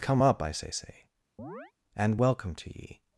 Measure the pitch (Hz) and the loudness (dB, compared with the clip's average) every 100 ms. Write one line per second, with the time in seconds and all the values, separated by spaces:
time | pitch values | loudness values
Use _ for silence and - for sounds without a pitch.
0 | - 135 135 104 78 76 82 - - - | 2 6 6 4 -2 -4 -8 -10 -10 -20
1 | _ _ _ - 269 427 740 _ _ - | _ _ _ -16 -14 -14 -16 _ _ 0
2 | - 107 127 131 92 80 - - - - | 0 4 2 2 -6 -10 -12 -14 -16 -20
3 | _ | _